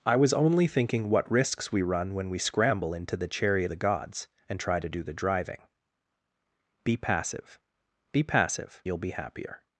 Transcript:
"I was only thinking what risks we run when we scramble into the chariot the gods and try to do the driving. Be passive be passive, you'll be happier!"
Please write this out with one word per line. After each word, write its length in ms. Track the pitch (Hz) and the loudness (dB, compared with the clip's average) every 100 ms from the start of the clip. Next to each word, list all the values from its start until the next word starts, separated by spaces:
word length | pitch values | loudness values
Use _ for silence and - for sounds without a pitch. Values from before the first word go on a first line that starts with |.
"I 120 | - | 4
was 180 | 123 139 | 4 6
only 320 | 117 160 170 | 6 4 4
thinking 460 | 175 - 117 120 107 | 4 2 2 0 2
what 180 | 104 - | 2 4
risks 420 | 117 135 - - | 2 2 -4 -2
we 120 | 104 | 0
run 320 | 90 90 92 | 2 0 -2
when 160 | 98 92 | -4 -4
we 80 | 92 | -4
scramble 520 | - - 120 101 85 | -2 2 2 2 -2
into 200 | 85 87 | -4 -6
the 120 | 90 90 | -4 -4
chariot 420 | - 104 98 90 | -2 0 2 0
the 60 | |
gods 520 | 85 101 92 - - - _ _ | -2 -2 -2 -4 -12 -14 _ _
and 120 | 98 | -6
try 200 | - 87 | -2 -2
to 100 | 82 | -2
do 120 | 87 | -6
the 140 | 76 | -8
driving. 480 | 78 95 95 87 - _ _ _ _ _ _ _ _ _ _ _ _ | -4 -2 -2 -4 -12 _ _ _ _ _ _ _ _ _ _ _ _
Be 120 | - | -2
passive 640 | 113 - 87 - - - - _ _ _ _ _ | -2 0 -2 -2 -12 -14 -20 _ _ _ _ _
be 120 | 139 | -2
passive, 600 | 151 131 87 - - - | 2 2 2 -2 -10 -10
you'll 140 | 92 87 | -6 -4
be 140 | 92 | -4
happier!" 500 | 90 - - - - _ | -6 -10 -12 -12 -14 _